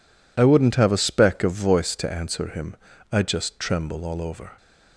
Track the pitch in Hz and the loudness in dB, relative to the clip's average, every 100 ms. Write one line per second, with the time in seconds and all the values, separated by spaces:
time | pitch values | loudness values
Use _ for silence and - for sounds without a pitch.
0 | _ _ _ - 127 147 131 123 107 101 | _ _ _ 2 4 6 4 4 2 2
1 | - - 104 - 95 98 98 90 82 - | -2 4 2 4 -4 -2 2 2 0 -6
2 | - 87 82 - 85 87 78 - _ _ | -8 -6 -8 -8 -8 -8 -12 -14 _ _
3 | _ 107 95 82 - _ - 87 78 80 | _ -2 -2 -4 -6 _ -4 -2 -2 -8
4 | 82 82 82 80 - - _ _ _ | -6 -6 -6 -10 -16 -20 _ _ _